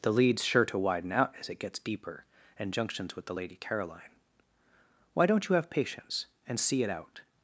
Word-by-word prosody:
"The 110 - +2
lead's 125 0 +5
sure 120 -2 +6
to 100 - -2
widen 90 -2 0
out - - +3
as - - -7
it - - -9
gets - - -6
deeper - - -7 0.3
and 100 -3 -5
junctions 100 -4 -3
with - - -12
the 90 - -5
Lady 90 0 -7
Caroline. 95 -5 -6 1.0
Why 170 - +6
don't 210 -1 +3
you 180 - +6
have 170 -1 +2
patience, 145 -7 -2 0.2
and 120 - -4
see 130 +2 +3
it 105 - -1
out?" 85 -5 -8
110 Hz, 200 wpm, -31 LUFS, 95-125 Hz, 1.0 s, sure